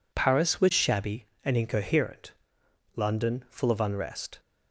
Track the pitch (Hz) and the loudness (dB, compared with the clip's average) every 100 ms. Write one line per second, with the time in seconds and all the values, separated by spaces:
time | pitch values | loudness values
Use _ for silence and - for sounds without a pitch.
0 | _ - - 135 170 - 185 - - 104 | _ -2 2 2 2 2 2 2 0 0
1 | 104 113 - _ 135 120 113 110 98 156 | -2 -8 -12 _ -2 0 0 -2 0 0
2 | 123 - - _ _ _ _ _ _ - | 0 -8 -20 _ _ _ _ _ _ -2
3 | 107 110 117 123 - - 123 107 104 101 | 0 2 0 -2 -8 -2 0 2 0 -2
4 | 82 - - - _ _ _ | -4 -8 -12 -16 _ _ _